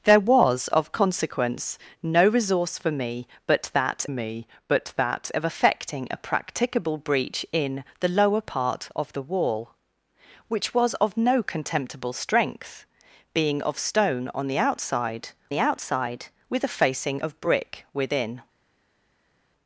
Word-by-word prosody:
There 210 -1 +10
was, 210 - +5
of 155 -1 +2
consequence, 160 - 0 0.2
no 170 +2 +6
resource 195 -7 +2
for 165 - 0
me 125 -4 -4 0.2
but - - +2
that - - +1
me 115 -3 -6 0.2
but - - +1
that - - -1
of 155 - -1
effecting 165 - +1
a - - -3
practicable 210 -11 -2
breach 145 -3 -1
in 140 -4 -1 0.2
the 180 - +1
lower 205 +3 +4
part 130 -11 -3
of - - -4
the 140 -1 -6
wall, 120 -10 -2 0.7
which 220 -2 -2
was 240 -1 +3
of 210 0 +1
no 245 +2 +4
contemptible 145 - -4
strength, - - -1 0.5
being 150 -3 +2
of 150 - -2
stone 135 -13 +1
on 140 - -2
the 135 0 0
outside 115 -2 -1 0.2
the - - -1
outside, 120 -2 -1 0.2
with 255 +1 -1
a 275 - -2
facing 140 +2 +1
of 155 -1 -6
brick - - -1
within. 130 -3 -2
150 Hz, 135 wpm, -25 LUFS, 130-195 Hz, 0.7 s, There